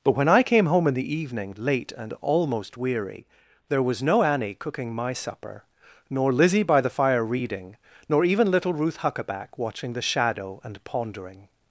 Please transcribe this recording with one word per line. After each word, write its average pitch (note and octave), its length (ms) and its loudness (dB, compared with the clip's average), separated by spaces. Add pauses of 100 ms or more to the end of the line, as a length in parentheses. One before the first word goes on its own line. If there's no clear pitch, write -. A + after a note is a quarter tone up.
But C3 120 4
when C#3 120 2
I G3 140 8
came A3+ 240 4
home E3 220 4
in C3+ 80 2
the B2+ 200 -2
evening, A#2+ 420 -6
late C3 380 -2
and A2 260 -10
almost C#3+ 580 -2
weary, A2 500 -6 (420)
there C3+ 140 2
was B2 200 0
no F3+ 200 4
Annie C3 320 0
cooking B2 400 -8
my A#2+ 180 -4
supper, G#2+ 520 -10 (440)
nor C3+ 240 2
Lizzie F3 300 4
by D#3+ 180 6
the B2+ 100 -2
fire C3 360 2
reading, A2 520 -6 (320)
nor D#3 160 4
even G3 260 4
little F3+ 240 2
Ruth D#3 240 -2
Huckaback G#2+ 580 -4
watching A#2+ 380 -6
the A#2+ 80 -4
shadow G#2 600 -2
and G2+ 220 -14
pondering. G2 640 -8 (220)